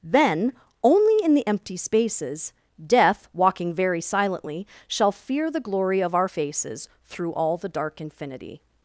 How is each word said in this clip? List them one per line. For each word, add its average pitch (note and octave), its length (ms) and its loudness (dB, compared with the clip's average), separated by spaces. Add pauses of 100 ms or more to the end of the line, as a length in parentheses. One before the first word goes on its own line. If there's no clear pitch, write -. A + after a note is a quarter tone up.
Then G3+ 500 2 (300)
only G#4+ 400 6
in D#4+ 100 6
the C#4+ 140 4
empty G3+ 300 -4
spaces, F3+ 760 -2 (320)
Death, G3+ 500 4
walking F3 400 0
very F3+ 260 0
silently, F#3+ 680 -4 (180)
Shall G#3 240 2
fear D4 400 -4
the D4+ 100 -4
glory F#3+ 400 -2
of F3 140 -2
our F3+ 140 2
faces D3 640 -6 (200)
Through E3+ 260 -8
all D#3+ 240 -2
the F#3+ 120 -10
dark D3+ 320 -8
infinity. D3 600 -14 (220)